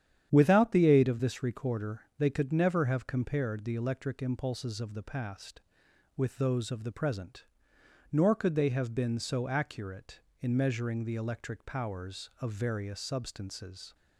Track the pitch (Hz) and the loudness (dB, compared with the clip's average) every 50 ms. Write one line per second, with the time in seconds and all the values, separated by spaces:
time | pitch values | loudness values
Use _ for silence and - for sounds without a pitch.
0 | _ _ _ _ _ _ 147 143 147 156 190 208 233 - - 175 170 156 147 135 | _ _ _ _ _ _ 6 6 8 8 8 6 6 6 4 6 8 10 10 8
1 | 131 131 120 117 131 123 - - - 123 117 - - 131 120 107 104 107 110 120 | 8 6 2 0 -2 -2 -2 -2 -4 -4 -4 -4 -4 -2 -2 -2 -2 -4 -6 -8
2 | - _ _ - 147 143 139 - 143 131 156 160 175 185 175 175 151 123 131 131 | -12 _ _ 0 0 0 2 0 -2 0 2 2 2 2 2 2 2 2 0 0
3 | - - - 127 123 - - 147 135 113 107 107 104 117 117 117 117 127 131 - | -2 -2 -2 -2 -2 0 -2 -2 0 -2 -4 -4 -4 -4 -4 -2 -2 -4 -4 -4
4 | - 143 127 - 135 127 123 - - 131 123 - - 120 107 101 120 107 107 110 | -6 -8 -6 -4 -4 -4 -4 -2 -2 -4 -4 -4 -6 -8 -6 -6 -8 -8 -8 -10
5 | 101 - - 139 117 101 95 - - - - - _ _ _ _ _ _ _ _ | -10 -8 -8 -6 -6 -6 -10 -12 -16 -20 -20 -20 _ _ _ _ _ _ _ _
6 | _ _ _ - 135 123 - - 135 131 127 123 113 - 127 110 110 120 - - | _ _ _ -2 -2 -2 0 0 0 0 0 0 -2 -4 -8 -8 -8 -10 -6 -2
7 | 156 147 117 98 85 82 - - - _ _ _ _ _ _ _ _ - - _ | -2 -2 -2 -2 -8 -12 -16 -20 -20 _ _ _ _ _ _ _ _ -20 -20 _
8 | _ _ - 147 170 208 220 - - 185 156 151 143 139 123 135 131 117 113 123 | _ _ 2 4 4 4 4 4 0 0 2 2 2 2 2 0 -2 -2 -2 -2
9 | 123 117 117 117 - - 135 127 123 127 131 147 143 _ - - 104 95 95 98 | 0 0 0 -2 -2 -2 -2 -2 -2 0 -2 -2 -2 _ -8 -10 -10 -10 -10 -12
10 | - - - - _ _ _ _ - 123 120 127 135 135 120 110 120 120 113 117 | -16 -20 -20 -20 _ _ _ _ -2 0 2 2 2 2 0 -2 -2 -2 -2 -4
11 | 113 117 117 113 110 117 117 - - - 113 - _ - - 135 120 107 98 90 | -4 -4 -4 -4 -4 -6 -6 -8 -8 -12 -12 -10 _ -8 -6 -6 -6 -4 -6 -8
12 | 90 95 95 - - - _ _ 131 120 107 98 120 120 113 104 101 101 101 - | -10 -10 -12 -12 -14 -16 _ _ -8 -6 -4 -2 -2 -2 -2 -2 -4 -6 -8 -8
13 | - - 139 131 117 - - - 101 95 - - 104 90 95 95 - - - _ | -8 -6 -6 -6 -6 -8 -10 -10 -10 -10 -10 -12 -14 -14 -14 -16 -18 -20 -20 _
14 | _ _ _ | _ _ _